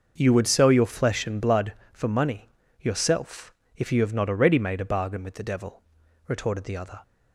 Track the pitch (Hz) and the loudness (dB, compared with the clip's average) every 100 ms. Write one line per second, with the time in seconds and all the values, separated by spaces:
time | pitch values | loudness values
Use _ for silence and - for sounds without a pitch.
0 | _ - 131 120 110 - 135 127 113 - | _ 2 4 6 4 4 6 6 2 0
1 | 123 107 - 107 113 110 101 - _ - | 0 0 -6 -2 2 2 0 -10 _ -6
2 | 120 110 147 101 _ _ _ _ 120 95 | -2 0 -2 -4 _ _ _ _ -4 -2
3 | - 165 - - - _ _ - 127 123 | 0 0 -2 -16 -20 _ _ -10 -2 0
4 | 107 110 101 98 139 147 98 95 98 101 | 0 -2 -2 2 2 2 0 -6 -4 -4
5 | 95 98 92 - 104 95 98 - _ _ | -4 -8 -10 -10 -8 -8 -10 -16 _ _
6 | _ _ - 127 113 98 98 95 90 104 | _ _ -8 -4 -4 -4 -6 -10 -10 -16
7 | _ _ _ | _ _ _